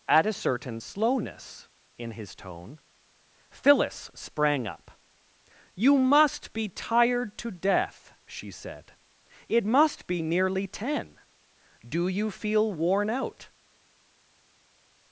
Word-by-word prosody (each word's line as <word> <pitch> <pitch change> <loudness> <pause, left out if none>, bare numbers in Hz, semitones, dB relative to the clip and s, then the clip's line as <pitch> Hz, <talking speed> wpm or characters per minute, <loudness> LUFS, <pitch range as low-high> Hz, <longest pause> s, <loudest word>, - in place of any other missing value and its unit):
At 160 - +6
a 215 - 0
certain 125 - -3
slowness 225 - -3 0.3
in 115 -1 -7
his 105 -4 -11
tone, 90 - -13 0.7
Phyllis 285 +1 +3
sprang 145 -5 -1
up. 90 - -11 0.8
"You 270 +9 +5
must 285 +3 +4
be 220 -1 -3
tired 235 +2 +1
to 235 - -5
death!" 190 +1 -1
she - - -10
said. - - -13 0.5
"It 235 -2 +2
must 290 +8 +3
be 175 -1 -2
nearly 185 +4 0
ten. 200 - -5 0.7
Do 170 +7 -1
you 205 +3 -1
feel 215 +1 0
worn 190 +5 +1
out?" 260 +4 -5
200 Hz, 110 wpm, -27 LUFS, 155-235 Hz, 0.8 s, At